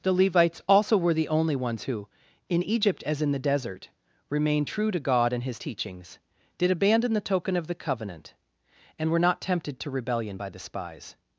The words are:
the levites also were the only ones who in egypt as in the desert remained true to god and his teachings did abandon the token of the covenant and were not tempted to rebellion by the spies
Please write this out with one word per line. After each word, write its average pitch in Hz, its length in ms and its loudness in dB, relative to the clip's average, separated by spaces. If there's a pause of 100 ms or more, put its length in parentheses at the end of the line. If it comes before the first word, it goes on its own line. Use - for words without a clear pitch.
the 190 100 2
levites 180 540 4
also 208 300 6
were 170 160 2
the 156 140 2
only 156 280 2
ones 120 280 -2
who 107 240 -4 (420)
in 175 140 2
egypt 208 400 0
as 147 180 -2
in 147 100 2
the 139 80 0
desert 127 500 -2 (400)
remained 147 380 2
true 214 260 -2
to 180 100 -2
god 120 320 2
and 123 100 -2
his 123 160 -6
teachings 95 640 -10 (380)
did 180 140 2
abandon 220 420 2
the 214 80 0
token 185 340 -2
of 165 120 -4
the 170 80 -4
covenant 107 580 -6 (680)
and 160 100 -2
were 170 100 2
not 175 220 0
tempted 165 380 -4
to 147 100 -8
rebellion 117 480 -4
by 98 120 -8
the 95 100 -12
spies 87 580 -12 (220)